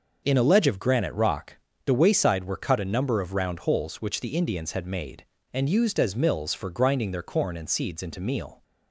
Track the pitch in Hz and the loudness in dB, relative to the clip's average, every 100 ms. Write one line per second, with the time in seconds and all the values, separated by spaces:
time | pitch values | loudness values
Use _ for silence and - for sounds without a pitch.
0 | _ _ 139 135 123 196 156 101 123 127 | _ _ 2 4 6 6 4 0 0 2
1 | 85 78 110 73 - - _ _ - 123 | 0 0 0 0 -6 -20 _ _ -2 4
2 | 180 214 131 95 90 95 - 120 95 113 | 4 4 2 0 -2 -6 0 0 2 0
3 | 135 110 90 95 92 85 - 113 78 - | 0 0 0 -2 -2 -2 0 0 -2 -6
4 | 107 - 117 147 160 87 82 95 90 92 | -6 -4 -4 -2 -2 -2 -4 -6 -4 -4
5 | 71 - _ _ _ 131 135 208 233 - | -6 -12 _ _ _ -2 0 2 2 2
6 | 117 101 151 85 76 - 95 87 127 139 | 0 2 0 0 -4 -6 -6 0 2 2
7 | 104 90 - 160 95 85 80 - 120 82 | -2 -4 -4 -2 -2 -4 -4 -4 -4 -6
8 | 87 87 98 131 76 - _ _ _ | -8 -6 -4 -4 -6 -14 _ _ _